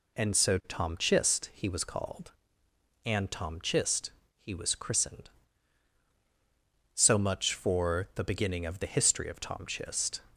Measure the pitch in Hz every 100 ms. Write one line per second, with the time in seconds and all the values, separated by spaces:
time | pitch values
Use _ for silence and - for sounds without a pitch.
0 | _ - 107 95 - 92 - - 85 82
1 | - 196 - - - - 101 87 - -
2 | 50 - - _ _ _ _ _ _ _
3 | 117 107 98 - 82 85 - 160 - -
4 | - - _ _ - 87 85 - - 113
5 | - - - _ _ _ _ _ _ _
6 | _ _ _ _ _ _ _ _ _ -
7 | - 107 98 95 - - 104 90 87 85
8 | 98 - 101 95 101 87 82 92 87 -
9 | - - - - - - - - - -
10 | - - -